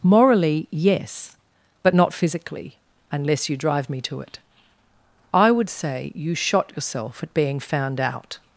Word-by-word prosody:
"Morally, 185 Hz, -7 st, +5 dB
yes, 185 Hz, +3 st, -1 dB, 0.5 s
but 185 Hz, -1 st, +4 dB
not 175 Hz, -1 st, +5 dB
physically 170 Hz, -1 st, -5 dB, 0.3 s
unless 145 Hz, 0 st, -1 dB
you 145 Hz, -, -3 dB
drive 145 Hz, -1 st, -1 dB
me 135 Hz, -2 st, -6 dB
to 70 Hz, -, -6 dB
it. -, -, -15 dB, 0.9 s
I 205 Hz, +5 st, +7 dB
would 235 Hz, -4 st, +2 dB
say 135 Hz, -5 st, -6 dB
you 165 Hz, +2 st, -4 dB
shot 190 Hz, +3 st, +1 dB
yourself 125 Hz, -4 st, -7 dB
at 165 Hz, -, -10 dB
being 140 Hz, -3 st, 0 dB
found 135 Hz, -1 st, -3 dB
out. 130 Hz, -, -4 dB
155 Hz, 145 wpm, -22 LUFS, 140-185 Hz, 0.9 s, I